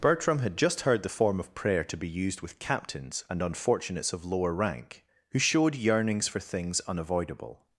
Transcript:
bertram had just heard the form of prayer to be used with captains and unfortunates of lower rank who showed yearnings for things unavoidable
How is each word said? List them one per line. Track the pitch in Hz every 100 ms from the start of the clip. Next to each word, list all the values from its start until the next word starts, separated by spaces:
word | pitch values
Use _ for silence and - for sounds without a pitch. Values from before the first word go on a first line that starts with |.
bertram | - 165 - 151
had | 120 87
just | 170 170
heard | 139 117
the | 95
form | - 107 95
of | -
prayer | - 107 92
to | 76 82
be | 85
used | 85 95 -
with | 85 -
captains | - 139 - - 65 - -
and | 90
unfortunates | 87 80 - 107 - 87 -
of | 90
lower | 87 92 90
rank | 85 104 62 57 - _ _ _
who | 135
showed | - 160 160 139
yearnings | 110 110 110 104 -
for | 101
things | - 92 87 87 -
unavoidable | 90 80 87 85 71 58 60 _